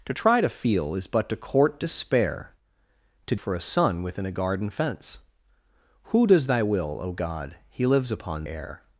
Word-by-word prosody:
To -, -, -4 dB
try 235 Hz, +2 st, +5 dB
to -, -, +2 dB
feel 95 Hz, -9 st, -1 dB
is 95 Hz, 0 st, -5 dB
but 110 Hz, -1 st, 0 dB
to 110 Hz, -, -2 dB
court 145 Hz, +5 st, +2 dB
despair, 165 Hz, -1 st, 0 dB, 0.7 s
To -, -, 0 dB
for -, -, -4 dB
a -, -, -5 dB
sun 85 Hz, -, +2 dB
within 90 Hz, +2 st, -6 dB
a 95 Hz, -, -5 dB
garden 95 Hz, +2 st, -2 dB
fence: -, -, -4 dB, 0.8 s
Who 230 Hz, +1 st, +4 dB
does 180 Hz, -, +7 dB
thy 125 Hz, -4 st, +2 dB
will, 95 Hz, -8 st, -1 dB
O 90 Hz, 0 st, -5 dB
God, 85 Hz, -5 st, -6 dB
he 125 Hz, -, -2 dB
lives 130 Hz, -2 st, +3 dB
upon 80 Hz, -7 st, -6 dB
air. 80 Hz, 0 st, -10 dB
100 Hz, 180 wpm, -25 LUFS, 90-130 Hz, 0.8 s, does